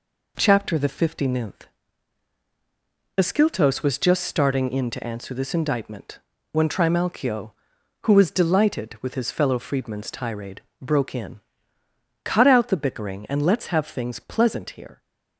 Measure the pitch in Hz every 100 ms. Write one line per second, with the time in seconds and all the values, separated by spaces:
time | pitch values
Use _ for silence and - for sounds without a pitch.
0 | _ _ _ - - 202 - 156 139 -
1 | 160 - 131 127 113 - - _ _ _
2 | _ _ _ _ _ _ _ _ _ _
3 | _ - 180 - 311 - 147 - 147 -
4 | 175 180 - - 139 135 131 135 123 127
5 | 117 117 - 123 135 165 151 120 - 104
6 | - - _ _ _ 156 156 - 165 170
7 | 175 - 127 107 104 _ _ _ _ _
8 | - 202 185 - 165 185 214 - 107 -
9 | 131 - 120 - 143 123 - 139 117 104
10 | - - 120 104 98 98 _ _ 127 151
11 | 135 127 98 104 _ _ _ _ _ _
12 | _ _ - 202 269 262 - 165 135 -
13 | 101 95 104 143 147 226 - 160 156 -
14 | 120 120 - - 233 113 90 - - -
15 | _ _ _